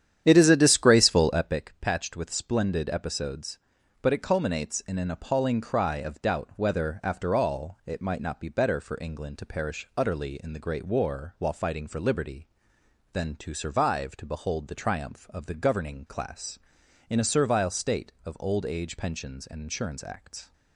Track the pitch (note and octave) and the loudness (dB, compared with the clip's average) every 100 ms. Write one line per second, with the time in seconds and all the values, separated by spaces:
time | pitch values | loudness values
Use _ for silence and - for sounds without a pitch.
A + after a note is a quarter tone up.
0 | _ _ D#3+ E3 D#3 D#3 D3 - B2 A2+ | _ _ 8 10 10 10 8 8 8 8
1 | - F2+ D#2+ E2 - D2+ - _ - E2+ | 8 6 4 2 0 -4 -6 _ -2 -2
2 | - - E2 - - A#2 G2+ E2+ D2+ E2+ | -4 -8 -8 -8 -2 0 0 0 -2 -4
3 | D#2+ - C#2+ C#2+ - - _ _ _ _ | -4 -4 -4 -6 -12 -16 _ _ _ _
4 | C3 C#3 - F#3+ C3 E2 D2+ - - F#2 | 0 0 0 0 2 -2 -4 -8 -6 -4
5 | F2+ E2 - C3+ C3 A#2 A2+ A#2 F#2 D2+ | -4 -6 -2 0 2 -2 -2 0 0 -2
6 | D2+ D#2 G#2+ E2 - - G#2 F2 D#2 F2+ | -6 -4 -2 -2 -6 -2 0 0 -2 -4
7 | F#2+ - F2+ A2 G2 C2+ D#2+ - - E2 | -6 -4 0 0 0 -2 -8 -12 -10 -6
8 | F#2 F2+ D#2+ - D#2+ F#2 B2 D2+ - - | -4 -4 -6 -6 -6 0 0 0 -4 -8
9 | E2 D2+ D2 D2 - - D2+ - - - | -8 -8 -10 -10 -8 -6 -6 -6 -8 -2
10 | C3 D#2 C#2+ C#2 D#2+ D#2 E2+ D2+ E2 B2 | -2 -2 -6 -8 -10 -8 -6 -6 -2 -2
11 | F#2 C2+ D#2 _ D#2+ - E2+ D#2 D2+ D#2 | -2 -4 -10 _ -4 -2 -4 -4 -8 -4
12 | G#2 G#2+ D2 C2+ - _ _ _ _ _ | -2 -2 -6 -10 -18 _ _ _ _ _
13 | _ F#2 D#2+ C#2+ - D2 D#2 C#2+ D3 D#2+ | _ -6 -6 -8 -10 -8 -4 0 0 0
14 | C2+ - D2+ D2+ - D#2+ D2 - A2+ G#2+ | -6 -10 -10 -6 -4 -4 -6 -6 -4 -4
15 | C#2 - - E2 D#2 D#2+ C#3 G#2 D2+ C2+ | -6 -12 -14 -12 -8 -2 0 0 -4 -10
16 | C2 - C2+ - - - _ _ _ _ | -10 -10 -10 -10 -14 -16 _ _ _ _
17 | _ A#2 A2+ D3+ C3 A#2 F#2 - - F#2+ | _ -2 2 2 4 2 2 -2 -2 -2
18 | - _ - - F#2+ G2+ C#2 E2+ E2+ - | -4 _ -12 -6 -2 -2 0 -4 -6 -6
19 | F2+ D#2+ C#2 C2+ - D#2 D#2 - G2 C#2 | -6 -6 -8 -12 -12 -10 -8 -6 -6 -6
20 | - G1+ - - - _ _ | -10 -14 -16 -18 -18 _ _